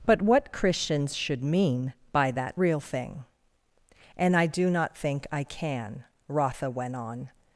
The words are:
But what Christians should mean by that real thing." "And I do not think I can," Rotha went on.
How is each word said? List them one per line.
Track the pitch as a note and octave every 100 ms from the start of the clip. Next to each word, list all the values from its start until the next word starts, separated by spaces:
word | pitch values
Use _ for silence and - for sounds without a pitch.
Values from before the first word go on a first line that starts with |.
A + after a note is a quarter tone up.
But | - G#3+
what | G3+ C4 -
Christians | - G3 F3 - D3+ C#3+
should | - - C3+
mean | C#3 F3 F#3 B2 C3 - _
by | D3 C3+
that | B2 B2+
real | - F3+ D3+
thing." | - C3 B2 - B2 _ _ _ _ _ _ _ -
"And | - F3+
I | F3+ E3+
do | E3+ F#3
not | F3 D#3+ -
think | D3+ C#3 -
I | D3
can," | C#3+ - D#3+ C3 G#2+ - - _ -
Rotha | D3 C3+ - C3+
went | B2 B2
on. | B2+ A2+ A#2+ C3 _ _